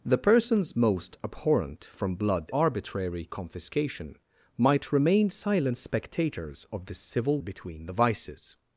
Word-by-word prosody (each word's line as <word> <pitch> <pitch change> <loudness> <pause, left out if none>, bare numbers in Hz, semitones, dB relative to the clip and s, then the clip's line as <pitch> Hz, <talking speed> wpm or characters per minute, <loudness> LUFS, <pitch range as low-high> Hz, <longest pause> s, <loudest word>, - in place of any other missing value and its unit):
The 125 0 +3
persons 225 - +4
most 100 -7 +1
abhorrent - - -1
from 95 -2 -4
blood 95 -5 -1
arbitrary 95 - -1
confiscation 90 - -5 0.4
might 140 +4 +3
remain 185 +9 +5
silent 175 - +1
spectators 110 - -3
of 90 - -8
this 100 -2 -7
civil 140 +8 0
between 90 -8 -11
the 95 - -9
vices. 120 0 0
120 Hz, 125 wpm, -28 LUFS, 90-150 Hz, 0.4 s, remain